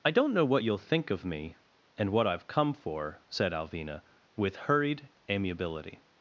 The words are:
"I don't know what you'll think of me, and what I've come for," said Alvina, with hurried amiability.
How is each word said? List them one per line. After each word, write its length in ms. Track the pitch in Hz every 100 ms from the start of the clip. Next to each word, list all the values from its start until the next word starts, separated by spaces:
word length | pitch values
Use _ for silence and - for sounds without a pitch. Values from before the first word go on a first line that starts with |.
"I 60 | 151
don't 240 | 160 294
know 120 | 202
what 180 | 143 135
you'll 240 | 113 101
think 260 | - 160 156
of 140 | 95
me, 320 | 92 78 78 - _ _ _ -
and 160 | 101
what 120 | 107
I've 220 | 107 87 -
come 260 | - 147
for," 480 | 139 - 78 76 - _
said 240 | - 95
Alvina, 520 | 80 80 85 78 73 _ _ _
with 320 | - 98 - -
hurried 420 | 147 143 147 139 _ -
amiability. 720 | 101 95 87 87 80 82 - _ _